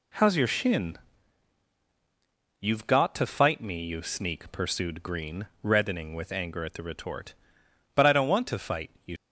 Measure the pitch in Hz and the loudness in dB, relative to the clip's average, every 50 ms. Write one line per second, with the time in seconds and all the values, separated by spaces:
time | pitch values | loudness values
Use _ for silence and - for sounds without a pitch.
0 | _ _ - - 214 208 185 160 127 110 - - - 254 226 131 90 82 80 - | _ _ 2 4 4 4 6 4 2 2 2 0 2 2 2 2 0 -4 -6 -10
1 | - _ _ _ _ _ _ _ _ _ _ _ _ _ _ _ _ _ _ _ | -18 _ _ _ _ _ _ _ _ _ _ _ _ _ _ _ _ _ _ _
2 | _ _ _ _ _ _ _ _ _ _ _ _ 95 104 113 110 - - 127 135 | _ _ _ _ _ _ _ _ _ _ _ _ -2 -2 -2 -2 2 2 4 4
3 | 160 - _ - - - - - 143 147 160 - 117 104 87 85 82 82 82 82 | 4 2 _ -2 -4 -4 4 4 4 4 4 0 -8 -8 -6 -6 -6 -6 -6 -6
4 | 82 - - - 98 87 80 - - - - - 92 - - - 92 85 80 82 | -6 -6 -6 -4 -4 -4 -4 -6 -10 -12 -6 -4 -4 -4 -2 -2 -2 -4 -4 -8
5 | - - 87 85 78 76 80 92 104 - _ _ - 104 107 107 104 104 90 85 | -6 -6 -4 -4 -4 -6 -8 -8 -10 -10 _ _ 0 2 4 4 4 2 -4 -6
6 | 80 78 80 82 82 - 95 95 90 85 78 87 82 80 _ - 82 85 80 - | -6 -8 -6 -8 -6 -6 -6 -6 -6 -6 -6 -6 -6 -6 _ -8 -8 -8 -10 -8
7 | - 90 73 - - - - _ _ _ _ _ _ _ _ _ _ _ _ - | -8 -8 -8 -8 -10 -14 -20 _ _ _ _ _ _ _ _ _ _ _ _ 6
8 | 139 147 143 143 135 139 180 226 247 - - 98 - - 87 82 80 - _ _ | 6 6 6 4 4 2 2 0 0 -2 -6 -6 -4 -4 -4 -6 -6 -10 _ _
9 | _ - 87 - _ _ | _ -12 -12 -12 _ _